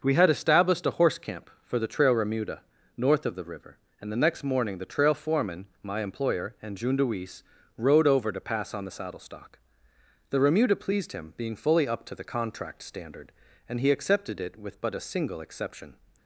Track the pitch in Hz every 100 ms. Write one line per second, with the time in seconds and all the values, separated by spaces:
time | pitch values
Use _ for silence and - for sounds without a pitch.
0 | 135 139 180 143 - 156 175 180 143 -
1 | 160 - - 90 - _ _ 123 110 -
2 | 139 120 107 110 95 78 _ _ _ -
3 | 127 147 123 92 85 80 - - _ _
4 | 107 110 156 160 143 131 110 92 90 -
5 | 147 147 - 160 104 85 98 _ 101 104
6 | 104 - 135 92 92 _ 107 98 120 135
7 | 131 101 92 - _ _ _ - 120 156
8 | 147 139 107 85 - 110 101 104 95 -
9 | 92 90 - 76 73 _ _ _ _ _
10 | _ _ _ 139 143 175 233 202 - 202
11 | - 92 80 - 113 110 147 165 131 117
12 | - - - 120 113 - 82 - - 95
13 | 82 73 71 _ - _ - 120 139 139
14 | - 202 - 101 90 110 101 - 113 95
15 | - 185 135 85 80 - 107 - 76 -
16 | _ _